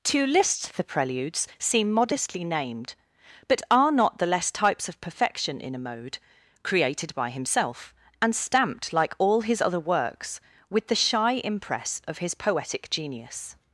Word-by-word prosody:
To 285 Hz, -2 st, +4 dB
Liszt 360 Hz, +9 st, +2 dB
the -, -, -1 dB
Preludes 130 Hz, +3 st, -2 dB
seem 215 Hz, -3 st, +3 dB
modestly 230 Hz, -5 st, 0 dB
named, 130 Hz, -8 st, -5 dB, 0.5 s
but -, -, +3 dB
"are 275 Hz, +5 st, +7 dB
not 225 Hz, -6 st, +3 dB
the 180 Hz, -, +1 dB
less 180 Hz, 0 st, +1 dB
types 205 Hz, -1 st, +1 dB
of 180 Hz, -, -13 dB
perfection 170 Hz, -, -2 dB
in 130 Hz, -, -9 dB
a -, -, -8 dB
mode 120 Hz, +1 st, -9 dB, 0.4 s
created 160 Hz, -3 st, 0 dB
by 120 Hz, -, -3 dB
himself, 130 Hz, -1 st, -2 dB, 0.3 s
and 225 Hz, 0 st, +3 dB
stamped 260 Hz, -8 st, +1 dB
like 160 Hz, -1 st, +2 dB
all 205 Hz, +4 st, +4 dB
his 230 Hz, 0 st, -1 dB
other 180 Hz, -, +1 dB
works 170 Hz, +2 st, -2 dB, 0.3 s
with 220 Hz, +2 st, -1 dB
the 235 Hz, -, +1 dB
shy 230 Hz, +1 st, +4 dB
impress 210 Hz, -1 st, -4 dB
of 160 Hz, -2 st, -8 dB
his 175 Hz, 0 st, -3 dB
poetic 210 Hz, -, -3 dB
genius. 130 Hz, -7 st, -6 dB
180 Hz, 155 wpm, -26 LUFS, 140-225 Hz, 0.5 s, are